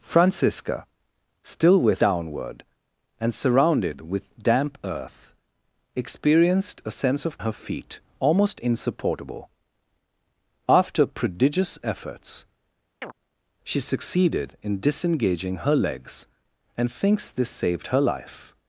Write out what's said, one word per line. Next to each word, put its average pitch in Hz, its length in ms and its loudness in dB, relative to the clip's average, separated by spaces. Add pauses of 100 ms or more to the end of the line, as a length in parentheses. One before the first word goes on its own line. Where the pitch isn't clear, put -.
Francisca, 143 840 2 (580)
still 180 360 4
with 113 240 4
downward, 78 640 -2 (560)
and 117 120 0
surrounded 123 680 2
with 87 380 -6
damp 123 440 0
earth, 76 520 -10 (600)
experienced 165 920 0
a - 60 -6
sense 135 360 -2
of - 160 -6
her 110 160 -4
feet - 480 -10 (180)
almost 185 400 2
insupportable; 85 920 -4 (1160)
after 156 380 4
prodigious 131 760 -2
efforts, - 640 -8 (1160)
she - 200 -4
succeeded 127 800 0
in 101 180 -2
disengaging 98 880 0
her 151 80 4
legs, 71 500 -4 (520)
and 123 120 0
thinks 202 400 0
this 123 200 -2
saved - 380 -2
her 135 120 2
life. 73 540 -4 (140)